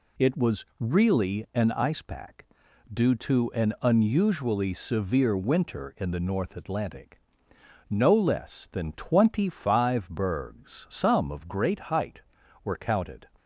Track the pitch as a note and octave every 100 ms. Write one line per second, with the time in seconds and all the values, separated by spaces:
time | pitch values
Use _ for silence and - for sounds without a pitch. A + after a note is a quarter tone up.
0 | _ - C3 C3+ A#2+ G#2+ - _ A2+ E3+
1 | A3+ D3 F#2+ G2 - A#2+ A2+ - C3 D#3+
2 | - C#2 - - _ _ _ _ - G#2+
3 | B2 A#2+ - C3 A#2+ A2+ A2 - B2 A#2
4 | G#2+ C#3 G#3+ E3 B2 G2+ G2 F2+ - A2
5 | F#2+ B2+ B2 G2 G2 E3+ E3+ - C#2 -
6 | F#2 F2 F2+ F#2+ F#2 - - G2 G2 -
7 | - - _ _ _ _ - - _ G#2
8 | C3 A3 F3+ F#2 - - - G2 D#2+ -
9 | - E3+ A3 - G3 - G2+ A2 B2 B2
10 | F#2+ E2 F#2+ D#2 B1 A1 - - - -
11 | G3+ A#3 D2 D2 E2+ F#2+ B2+ G3+ - D#3+
12 | D#2+ - _ _ _ - G#2 F2 - G#2
13 | E2+ E2 - _